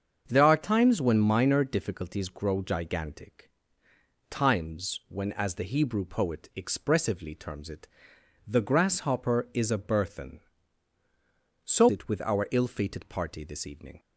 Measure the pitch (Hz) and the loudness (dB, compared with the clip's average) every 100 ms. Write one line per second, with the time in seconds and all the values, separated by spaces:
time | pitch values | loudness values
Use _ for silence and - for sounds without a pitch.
0 | _ _ _ 127 151 156 - 220 247 208 | _ _ _ 6 6 6 2 4 4 4
1 | 123 110 107 110 135 139 135 101 - 95 | 4 4 6 4 4 2 2 -2 -4 -6
2 | 90 104 92 - 101 95 95 87 85 85 | -6 -4 -6 -4 -2 -2 -2 -4 -2 -6
3 | 78 - - - _ _ _ _ _ _ | -6 -12 -18 -20 _ _ _ _ _ _
4 | _ _ _ - 139 101 80 82 95 - | _ _ _ 0 2 2 -2 -8 -10 -10
5 | _ 92 98 - 101 92 92 139 143 110 | _ -6 -6 -4 -6 -4 -4 -2 0 -2
6 | 90 - 90 80 - - - - - 160 | -4 -2 -2 -4 -10 -12 -8 -8 0 0
7 | - 92 78 78 - 73 76 78 - _ | 0 -6 -8 -12 -12 -12 -12 -14 -16 _
8 | - _ _ _ - 117 101 147 190 - | -20 _ _ _ -2 0 4 2 2 -2
9 | 147 127 - 120 120 120 110 107 - 107 | -2 -2 0 -2 0 -2 0 -2 0 0
10 | 98 - 65 73 _ _ _ _ _ _ | 0 -6 -14 -16 _ _ _ _ _ _
11 | _ _ _ _ _ _ - - 240 98 | _ _ _ _ _ _ -8 4 4 4
12 | - 104 - 104 101 123 123 - 101 92 | -4 -4 0 0 2 0 0 -2 -4 -4
13 | - 95 85 - 76 76 - 73 67 - | -8 -6 -6 -8 -12 -10 -10 -12 -16 -18
14 | _ | _